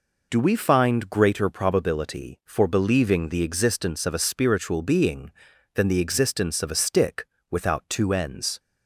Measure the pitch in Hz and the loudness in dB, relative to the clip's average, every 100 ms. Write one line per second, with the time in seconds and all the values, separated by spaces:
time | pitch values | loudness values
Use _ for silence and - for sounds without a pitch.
0 | _ _ _ 117 147 226 - 135 123 117 | _ _ _ 0 2 0 2 4 4 0
1 | 98 104 104 101 95 - 95 92 85 78 | -2 4 4 4 -2 0 0 0 0 -2
2 | 76 71 64 62 _ - 98 98 98 131 | -4 -10 -14 -18 _ 2 4 4 4 2
3 | 110 90 80 87 82 85 117 - 95 78 | 4 2 0 -2 -2 0 0 0 -4 -4
4 | 90 80 - - 127 101 - 82 85 170 | -4 -2 -4 0 0 0 -2 -4 0 0
5 | 120 69 - _ - _ _ - 98 92 | 0 -2 -14 _ -20 _ _ -2 2 2
6 | 85 - 131 - 87 - 85 - - 185 | 0 0 -2 0 -4 -4 -4 -2 0 2
7 | 107 - - _ _ 87 90 78 _ - | 0 -4 -16 _ _ -4 -2 -4 _ -2
8 | 101 95 78 64 - - _ _ | 0 0 -4 -6 -8 -8 _ _